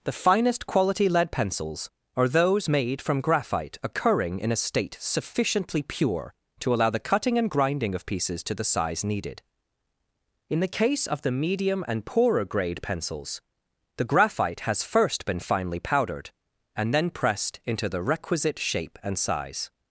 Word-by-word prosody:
The - - -2
finest 230 +7 +3
quality 195 0 +3
lead 170 -2 +3
pencils 80 -7 -3 0.3
are 125 0 +5
those 175 +8 +4
made 135 -3 +1
from 145 -3 0
graphite 160 -2 0
occurring 90 +2 +1
in 110 +4 -1
a - - +1
state - - -1
sufficiently 205 -9 0
pure - - -2 0.3
to 125 - +2
allow 115 -1 +4
the 115 0 -2
cutting 235 - +1
and 230 -2 +1
grinding 135 -7 +1
of 90 - -6
pieces 90 -3 -2
to - - -2
the - - -4
size 80 +1 0
needed. 105 -1 -5 1.1
In 155 - 0
the 185 - +2
case 255 +9 +1
of 150 -1 -3
the 135 - 0
medium 190 +7 0
and 110 -2 -3
poorer 230 - +3
grade 90 -3 -3
pencils, 85 -6 -5 0.6
the - - 0
graphite - - +3
has - - 0
first - - +2
been 95 -3 -2
finely 90 -1 -2
powdered - - -1 0.4
and 110 +4 0
then 165 +3 +2
pressed 105 -9 -1
into 110 -3 -1
the 90 -3 -4
requisite 155 - 0
shape - - -2
and 100 -2 -2
size. - - -2
140 Hz, 165 wpm, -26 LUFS, -, 1.1 s, are